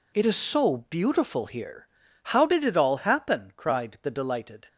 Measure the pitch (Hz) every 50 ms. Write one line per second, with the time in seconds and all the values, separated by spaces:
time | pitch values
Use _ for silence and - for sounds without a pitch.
0 | _ _ _ 208 214 233 - - - - - 294 285 190 135 120 117 _ 156 170
1 | 185 254 302 - - - - 131 107 - - 120 101 82 - - - _ _ _
2 | _ _ _ _ _ - - 240 311 302 349 330 294 254 175 170 143 131 139 131
3 | - 196 254 294 - - 175 123 98 95 _ - - 160 131 123 120 110 - -
4 | - 143 117 139 135 131 123 120 110 - 107 107 - _ _